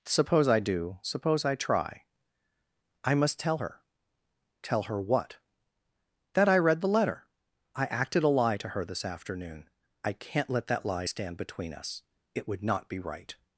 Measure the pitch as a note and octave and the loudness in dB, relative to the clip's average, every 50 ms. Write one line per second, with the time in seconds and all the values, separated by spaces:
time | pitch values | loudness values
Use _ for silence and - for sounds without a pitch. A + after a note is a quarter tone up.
0 | _ - - - - - F3 D#3 D3 C3 A#2 A2 G2+ G2+ F#2 F2 E2+ F2 F#2 - | _ 0 2 2 4 4 4 4 6 6 4 4 4 2 0 0 -2 -4 -8 -10
1 | - - - B2+ - D#3+ D#3 D3+ - C#3 C#3 C3 - - A#2 F2+ D#2 D#2 D#2 - | -10 -8 -8 -2 0 0 0 2 0 -2 -2 -2 0 2 2 2 2 -2 -8 -14
2 | _ _ _ _ _ _ _ _ _ _ _ _ _ _ _ _ _ _ _ _ | _ _ _ _ _ _ _ _ _ _ _ _ _ _ _ _ _ _ _ _
3 | - B2 C#3+ C#3+ D3 D3 - - - E3 D#3+ D3+ A#2 D#2+ - - _ _ _ _ | 0 2 4 4 4 2 0 -4 -2 -2 -2 -2 -4 -8 -8 -14 _ _ _ _
4 | _ _ _ _ _ _ _ _ _ _ _ _ - - B2 A2 F#2+ - A2 G2+ | _ _ _ _ _ _ _ _ _ _ _ _ -4 -2 -2 -2 0 -2 -4 -4
5 | G2 G2 B2+ A#2+ - - - _ _ _ _ _ _ _ _ _ _ _ _ _ | 0 2 0 0 0 -4 -16 _ _ _ _ _ _ _ _ _ _ _ _ _
6 | _ _ _ _ _ _ _ F#3+ G3+ G3 F#3+ F#3 E3 E3 D#3+ E3 F#3 F#3+ G3+ A3 | _ _ _ _ _ _ _ 4 6 6 6 6 6 4 4 4 2 2 2 2
7 | G#3+ C#3 - - _ _ _ _ _ _ _ _ _ _ _ C3+ C3+ - - A#2 | 2 2 -2 -6 _ _ _ _ _ _ _ _ _ _ _ -4 -4 -2 0 -2
8 | C3+ - - F3 D#3 D3 C#3+ C3+ A#2+ A2+ G#2+ G2+ - G#2 - G2+ F2 E2+ F#2 - | -2 0 0 2 4 4 4 4 4 2 2 -2 -4 -6 -4 -6 -4 -4 -6 -8
9 | - F#2+ F2 E2+ - - F#2+ F2+ F2+ E2 D#2+ D#2 D2+ _ _ _ _ _ _ _ | -6 -8 -8 -8 -8 -8 -8 -8 -8 -10 -12 -14 -16 _ _ _ _ _ _ _
10 | - G#2+ G2+ _ - - - D3 C#3 - B2+ A#2+ - - B2 - - G#2+ F#2 F2+ | -6 -6 -6 _ -14 -4 -4 -4 -2 0 -2 -4 0 -2 -4 -2 -2 -4 -4 -2
11 | F2+ F2 - - G2+ F2 F2 F#2 - - - - F2+ E2 D2+ D2 - - - - | -4 -4 -4 -6 -6 -8 -6 -8 -10 -10 -8 -8 -8 -8 -8 -10 -12 -12 -12 -12
12 | _ _ _ _ _ _ _ C#3 - - G2+ F#2 G2+ A2 G2+ F#2+ - _ G2 F#2+ | _ _ _ _ _ _ _ -8 -6 -6 -6 -4 0 -2 -2 -2 -2 _ -8 -8
13 | F2+ E2 D2+ E2+ F#2+ - - _ _ _ _ | -6 -8 -10 -10 -12 -18 -20 _ _ _ _